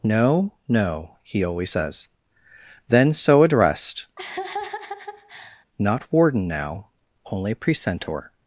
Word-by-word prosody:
"No, 130 Hz, -, +1 dB
no," 85 Hz, -9 st, -2 dB
he 100 Hz, -, -4 dB
always 90 Hz, 0 st, 0 dB
says -, -, 0 dB, 0.8 s
then 130 Hz, +6 st, +5 dB
so 150 Hz, -1 st, +6 dB
addressed, 155 Hz, -2 st, +3 dB, 1.7 s
"not -, -, -2 dB
warden 155 Hz, -, +2 dB
now, 75 Hz, +4 st, -8 dB, 0.4 s
only 100 Hz, +3 st, -4 dB
precentor." 140 Hz, -, -2 dB
110 Hz, 90 wpm, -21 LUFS, 90-150 Hz, 1.7 s, so